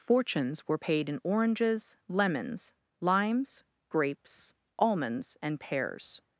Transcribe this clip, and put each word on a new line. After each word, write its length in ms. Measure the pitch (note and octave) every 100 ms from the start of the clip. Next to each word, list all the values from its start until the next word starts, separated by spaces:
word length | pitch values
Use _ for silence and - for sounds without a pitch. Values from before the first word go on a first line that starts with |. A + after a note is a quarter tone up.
Fortunes 640 | - B3 A#3+ D#3 B2+ D3+ -
were 120 | D#3
paid 320 | - D#3 D3
in 100 | D3
oranges, 720 | E3+ G#3+ A3+ A3 A3+ A3 - - -
lemons, 680 | F#3 G3 C#3+ D#2 - - _ _ _
limes, 640 | F3 F#3+ G#3 A#3+ C4+ - _ _ _
grapes, 640 | D#3+ C#3+ C#3+ - - - _ _ -
almonds 600 | A3+ F#3+ B2 A#2 - -
and 180 | D3+ D3+
pears. 640 | - C#3 A2+ - - - _